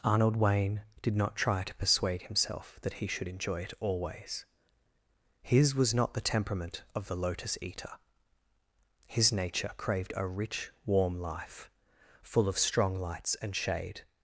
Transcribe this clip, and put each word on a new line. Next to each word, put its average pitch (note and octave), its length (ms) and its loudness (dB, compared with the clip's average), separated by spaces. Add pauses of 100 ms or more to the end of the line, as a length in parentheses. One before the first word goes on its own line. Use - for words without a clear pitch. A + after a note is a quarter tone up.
Arnold A2 320 6
Wayne G2+ 460 4 (200)
did G#2+ 140 2
not G#2 200 2
try F#2+ 280 2
to - 120 -8
persuade - 480 0
himself - 580 -4
that - 140 -4
he G#2+ 120 -4
should F#2 220 -4
enjoy F#2 340 -4
it F#2 180 -10
always. F2+ 640 -4 (960)
His C3+ 340 4
was B2 180 4
not A#2+ 200 2
the A2+ 80 -2
temperament G2 640 -2 (100)
of G2+ 140 -4
the F2+ 80 -2
lotus F2+ 460 -2
eater. - 300 -8 (1160)
His - 240 2
nature F#2+ 440 -2
craved - 400 -2
a G2 120 -2
rich, G2 440 -4 (140)
warm F#2 340 4
life, - 500 -8 (520)
full G#2 260 4
of F#2+ 100 0
strong F#2+ 420 2
lights E2+ 420 -4
and G2 140 -6
shade. F2 460 -2 (220)